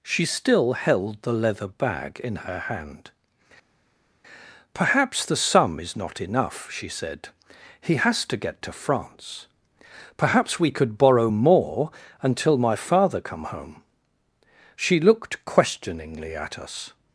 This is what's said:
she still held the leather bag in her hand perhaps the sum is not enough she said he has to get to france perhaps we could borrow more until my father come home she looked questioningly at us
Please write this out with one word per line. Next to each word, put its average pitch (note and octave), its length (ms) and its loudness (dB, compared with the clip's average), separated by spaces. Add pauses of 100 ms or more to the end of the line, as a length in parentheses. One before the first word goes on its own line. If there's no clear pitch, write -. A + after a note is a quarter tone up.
she - 220 -2
still D#3+ 480 0
held G#2+ 480 -2
the A#2+ 120 -2
leather A2+ 340 -2
bag E2+ 520 -6
in A2+ 180 -8
her F2+ 220 -8
hand D#2 520 -10 (1600)
perhaps - 520 0
the - 120 -2
sum G2 440 2
is F2 160 -10
not F#2 240 -8
enough G#2 520 -4
she - 160 -10
said - 420 -10 (500)
he E3 160 0
has A3+ 300 0
to A#2 120 -4
get - 260 -8
to F2 80 -10
france - 760 -6 (680)
perhaps E3 420 2
we E3 120 4
could A2 260 -2
borrow B2 320 6
more A2+ 640 4 (320)
until C3+ 360 2
my A#2 180 2
father F3+ 440 2
come E2 260 -10
home D2+ 380 -12 (920)
she E3+ 240 2
looked - 440 2
questioningly D#2+ 920 0
at D#2 240 -10
us - 340 -14 (220)